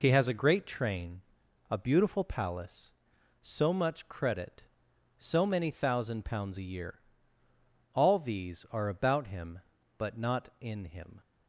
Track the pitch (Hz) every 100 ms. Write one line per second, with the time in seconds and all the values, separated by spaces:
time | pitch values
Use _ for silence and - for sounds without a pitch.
0 | 139 135 123 110 135 196 - - 117 92
1 | 87 90 _ _ _ _ _ 104 123 156
2 | 202 - 185 - 95 90 90 - - _
3 | _ _ _ _ - - 156 185 165 160
4 | - - 135 95 90 - - _ _ _
5 | _ _ - 165 202 185 165 - 139 123
6 | 113 113 - 110 98 95 92 92 87 -
7 | _ _ _ _ _ _ _ _ _ 131
8 | 160 196 135 101 90 85 - 113 104 92
9 | 131 143 117 98 85 85 _ _ _ _
10 | 104 113 120 127 - _ 117 107 87 87
11 | 85 95 _ _